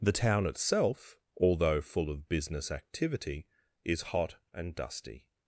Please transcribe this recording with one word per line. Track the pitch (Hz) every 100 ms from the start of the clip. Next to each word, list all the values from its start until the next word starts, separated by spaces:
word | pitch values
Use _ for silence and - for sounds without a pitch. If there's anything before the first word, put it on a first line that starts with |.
The | 101
town | - 117 104 92
itself, | - - 208 117 - - - _ -
although | 90 85 82 76
full | - 92 76
of | 73 -
business | 82 73 76 -
activity, | 71 _ - 165 143 - 73 - _ _ _
is | - 82 -
hot | 90 80 - _
and | 90 85
dusty. | 78 64 - - 55 _ _